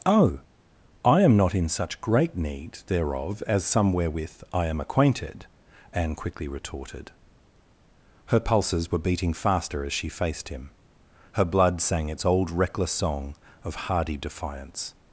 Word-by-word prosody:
Oh, 190 - +6 0.7
I - - +8
am - - +8
not 95 -3 +4
in 90 -5 0
such 80 - -3
great 120 +10 +2
need 75 -5 -7
thereof 85 +3 -2
as 100 -5 +1
some 100 -1 +3
wherewith 80 -3 -3
I 90 -2 0
am 80 -1 -3
acquainted," 135 - +1 0.5
Anne 80 -3 -2
quickly 75 - -7
retorted. 70 -1 -10 1.1
Her - - +4
pulses 85 +1 +1
were 85 - +2
beating 90 0 -1
faster 85 -5 -1
as 70 - -6
she - - -2
faced - - -4
him; 65 +1 -12 0.6
her 100 - +3
blood 90 -1 +3
sang 80 -3 +1
its 80 -3 -6
old 90 -1 +3
reckless 90 +2 0
song 70 -1 -2 0.3
of - - -6
hardy 80 -4 -2
defiance. 70 0 -8
85 Hz, 145 wpm, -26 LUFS, 75-95 Hz, 1.1 s, I